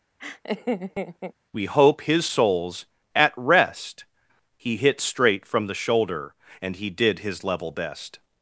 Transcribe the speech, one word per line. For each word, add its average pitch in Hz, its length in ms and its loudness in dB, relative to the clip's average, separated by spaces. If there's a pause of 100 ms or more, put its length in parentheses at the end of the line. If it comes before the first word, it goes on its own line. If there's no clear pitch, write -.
(1500)
We 104 120 -4
hope 143 380 6
his 160 240 0
soul's 92 640 0 (280)
"At 151 220 4
Rest!" 127 680 0 (500)
He 117 200 -4
hit 135 240 0
straight 110 460 0
from 110 200 -2
the 98 80 -6
shoulder 92 600 -2 (280)
and 92 160 -6
he 104 120 -8
did 98 300 2
his 98 240 -8
level 87 280 -4
best. - 480 -10 (240)